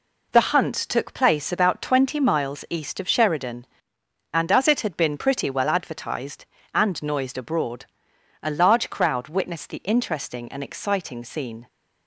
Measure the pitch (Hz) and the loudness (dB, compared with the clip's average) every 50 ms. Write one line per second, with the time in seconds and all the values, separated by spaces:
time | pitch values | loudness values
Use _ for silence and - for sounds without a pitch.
0 | _ _ _ _ _ _ - 233 220 - - 285 196 143 - - - _ - 240 | _ _ _ _ _ _ 4 4 4 6 2 2 2 2 -2 -4 -6 _ 0 -2
1 | - - _ - 262 226 160 151 - - 180 - 180 180 - - - - 254 262 | -2 -2 _ 2 2 2 2 2 0 -4 0 2 2 2 2 0 0 2 4 4
2 | 269 254 - 294 285 220 165 147 139 135 139 - - _ 165 160 147 - - - | 4 2 2 2 2 4 4 2 0 -2 -6 -8 -8 _ -6 -6 -6 -6 -6 -6
3 | 180 - - - 226 196 165 139 131 123 117 120 117 _ _ _ _ _ _ _ | -2 -2 2 4 4 4 2 0 -2 -6 -6 -8 -10 _ _ _ _ _ _ _
4 | _ _ _ _ _ _ - 165 165 165 185 247 262 311 294 - - 202 - - | _ _ _ _ _ _ -2 -2 2 4 2 4 4 2 0 2 -2 -4 0 0
5 | 165 151 147 147 - 262 262 - - 139 131 135 131 147 160 180 - - 160 - | 0 0 0 0 0 0 0 2 -2 -2 0 0 2 2 0 0 -2 -4 -12 -10
6 | - 117 127 123 131 143 - - - _ _ _ _ _ - 170 214 208 170 - | -6 -6 -6 -6 -6 -8 -12 -14 -18 _ _ _ _ _ 0 0 0 0 0 -4
7 | 151 147 147 143 135 127 - 135 120 - 160 170 143 117 120 123 - _ _ _ | -4 -2 -2 -2 -2 -4 -6 -8 -6 -4 -2 -2 -2 -2 -6 -10 -14 _ _ _
8 | _ _ _ _ _ _ _ _ - 156 147 147 175 190 226 240 - - - - | _ _ _ _ _ _ _ _ -4 -4 2 4 6 6 6 4 2 -6 -2 0
9 | 190 160 135 123 - - 156 190 - - 170 156 - - - - _ - 226 240 | 0 2 0 -2 -4 -2 -2 -2 -2 -2 -6 -8 -8 -10 -10 -8 _ 0 0 0
10 | 226 - 170 143 - - - 120 120 117 - 139 143 - - - - 202 202 196 | 0 0 -4 -6 -4 -8 -8 -10 -8 -8 -8 -10 -10 -8 -10 -8 -2 -2 -2 -2
11 | - - 123 120 233 - - 160 135 120 110 113 123 _ _ _ _ _ _ _ | -2 -6 -10 -10 -10 -8 -6 -6 -6 -6 -8 -12 -14 _ _ _ _ _ _ _
12 | _ | _